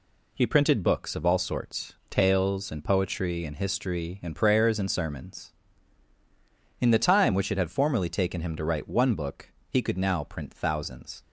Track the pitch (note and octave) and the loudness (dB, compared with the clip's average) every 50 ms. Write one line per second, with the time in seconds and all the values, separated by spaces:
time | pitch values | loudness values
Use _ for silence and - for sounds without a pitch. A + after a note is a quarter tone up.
0 | _ _ _ _ _ _ _ - B2+ A2+ - D3+ C#3+ - C#3+ A2 E2+ G2+ E2+ - | _ _ _ _ _ _ _ -2 -2 4 4 4 4 4 2 4 4 2 2 2
1 | - - - E2+ D2+ F2 F2+ F2+ - - D#2+ C#2+ - _ - - - - - _ | -2 -8 -8 0 2 2 2 2 0 -2 -4 -4 -4 _ -10 -12 -12 -12 -18 _
2 | _ _ - G#2+ F#2+ F#2+ F#2+ F#2+ F#2+ G2 G2 F#2+ F#2+ - D#2+ D2+ - - G2 F#2+ | _ _ 0 2 4 4 4 4 2 2 0 -2 -4 -6 -8 -8 0 2 2 2
3 | F#2+ - - - F#2 F2+ F2 E2+ E2+ D2+ D2+ D2+ G2 F#2+ - - - F#2+ F2+ F2 | 2 0 -2 -4 -2 -2 -2 -2 -4 -6 -4 -4 -4 -4 -4 -4 -4 -2 -2 -2
4 | E2 E2 F2+ G2 - E2+ D#2 - A#2 G#2 G#2 A2 A2 A2+ A2 G#2+ F#2+ F#2+ - - | -2 -4 -6 -6 -8 -8 -4 0 2 4 4 4 4 2 2 0 -2 -2 -2 -2
5 | E2 D#2 C#2+ C2+ D2 F#2+ - - - - _ _ _ _ _ _ _ _ _ _ | -2 -2 -4 -6 -10 -12 -14 -16 -18 -20 _ _ _ _ _ _ _ _ _ _
6 | _ _ _ _ _ _ _ _ _ _ _ _ _ _ _ _ B2 A#2+ A2+ A2+ | _ _ _ _ _ _ _ _ _ _ _ _ _ _ _ _ 2 4 4 4
7 | - - F#3 G#3 F#3+ C3 F#2+ G2 G2 - G2+ F#2 F2+ D#2+ - - C#3 D#3 C#3+ G#2 | 4 4 4 4 4 2 2 0 0 0 0 -2 -2 -2 0 0 0 0 0 0
8 | F2+ E2+ - - F#2 E2+ - F2 D#2+ E2 D#2+ D#2 D#2+ D#2+ D#2+ D2+ - - F2 A2+ | -2 -2 0 0 -2 0 -2 -4 -4 -4 -4 -2 -2 -2 -2 -2 -4 -2 0 2
9 | B2+ C3+ G#2+ D#2+ D2 C#2 - - - _ _ _ _ _ - C3 - - E2+ F2+ | 2 2 0 0 -2 -6 -6 -10 -20 _ _ _ _ _ -2 0 0 0 -2 0
10 | F#2+ F#2+ F#2 D#2+ D2 - - D#2+ D2+ C2+ - - - E2 D#2 D#2 D2 - B1+ C2 | 0 0 0 0 -4 -6 -8 -10 -10 -10 -8 -4 -2 -2 -2 -2 -4 -6 -10 -12
11 | - - - - _ _ | -14 -16 -16 -18 _ _